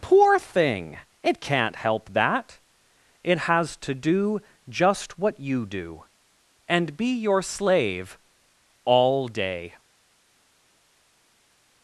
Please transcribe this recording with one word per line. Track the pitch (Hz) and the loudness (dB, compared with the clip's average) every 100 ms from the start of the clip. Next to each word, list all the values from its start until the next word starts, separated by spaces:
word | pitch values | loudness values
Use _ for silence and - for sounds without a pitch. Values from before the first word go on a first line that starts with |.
"Poor | - 381 403 403 | 6 6 8 4
thing, | - 190 151 101 80 - - _ | 0 0 2 0 -6 -14 -20 _
it | 339 - | -2 -2
can't | - 139 113 | -2 0 0
help | - 113 110 - | 0 -2 -2 -2
that: | 101 120 240 - - _ _ _ _ _ _ | 0 2 0 -6 -20 _ _ _ _ _ _
it | 160 175 | -2 0
has | - 170 160 - | 2 2 0 -8
to | - | -8
do | 135 156 185 202 214 - _ - | -4 0 0 0 -4 -8 _ -14
just | 113 180 196 - - | 0 0 0 -8 -4
what | 208 - | -4 -4
you | 139 131 104 | -4 -4 -4
do, | 98 85 80 - _ _ _ _ _ - | -8 -8 -14 -20 _ _ _ _ _ -2
and | 175 165 147 | -2 -2 -4
be | 240 247 | -4 -2
your | 214 190 | 0 0
slave | - - 196 180 110 90 92 - _ _ _ _ _ _ | -2 -4 2 2 2 -4 -10 -18 _ _ _ _ _ _
all | - 123 127 135 127 | 2 4 4 0 -4
day. | 107 95 90 85 - _ _ _ _ _ _ _ _ _ _ _ _ _ _ _ _ _ _ _ _ | -6 -6 -6 -12 -18 _ _ _ _ _ _ _ _ _ _ _ _ _ _ _ _ _ _ _ _